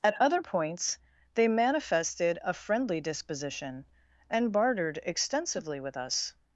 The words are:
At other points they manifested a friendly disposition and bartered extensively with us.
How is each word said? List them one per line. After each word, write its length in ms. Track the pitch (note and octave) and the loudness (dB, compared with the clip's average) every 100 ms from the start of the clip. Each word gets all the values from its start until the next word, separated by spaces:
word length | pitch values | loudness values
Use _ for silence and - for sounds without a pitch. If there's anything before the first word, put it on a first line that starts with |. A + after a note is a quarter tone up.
At 160 | G#3+ G#3 | 2 4
other 220 | C4+ F4 | 4 4
points 560 | E4 F3+ D#3 F3 - - _ _ _ | 0 0 0 -2 -4 -4 _ _ _
they 120 | - A3+ | 2 4
manifested 920 | A3+ A#3+ D4 - E3 E3 - E3+ E3+ | 4 4 2 2 0 0 0 0 0
a 140 | - | -4
friendly 460 | F3+ - A3 B3+ D#3+ | -6 0 0 0 -2
disposition 840 | D3+ D#3 - C#3+ C#3+ - C#3 C3 C#3 _ _ _ _ | -2 -6 -8 -6 -6 -6 -8 -10 -16 _ _ _ _
and 200 | A3+ A#3 | 0 2
bartered 480 | G#3 A#3+ A3 D#3+ D3+ | 4 2 2 -2 -2
extensively 760 | - E3+ - C#4+ F4 F#3 D#3 C#3+ | -4 -4 -2 -2 -2 -6 -4 -6
with 160 | C3+ | -6
us. 380 | C3 B2+ - - - _ | -6 -4 -4 -4 -10 _